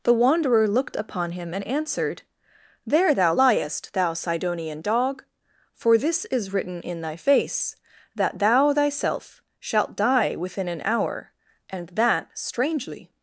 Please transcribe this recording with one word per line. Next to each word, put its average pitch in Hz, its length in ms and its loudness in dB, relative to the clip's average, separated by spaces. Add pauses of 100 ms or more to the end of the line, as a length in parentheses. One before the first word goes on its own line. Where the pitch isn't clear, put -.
The 240 100 4
Wanderer 247 540 4
looked 233 280 0
upon 175 380 -4
him 175 200 -6
and 196 140 -4
answered: 208 560 -4 (640)
"There 320 280 4
thou 180 220 4
liest, 190 600 2
thou 180 200 2
Sidonian 165 680 -4
dog, 247 420 -2 (500)
for 226 240 4
this 294 280 0
is 196 280 -4
written 180 280 -2
in 170 200 -6
thy 160 160 -6
face, - 580 0 (400)
that 185 240 -2
thou 254 340 4
thyself 285 680 -2 (180)
shalt - 360 -2
die 208 400 2
within 180 320 -4
an 170 160 -4
hour 214 500 -2 (360)
and 175 200 -8
that 185 480 0
strangely." 254 760 -4 (120)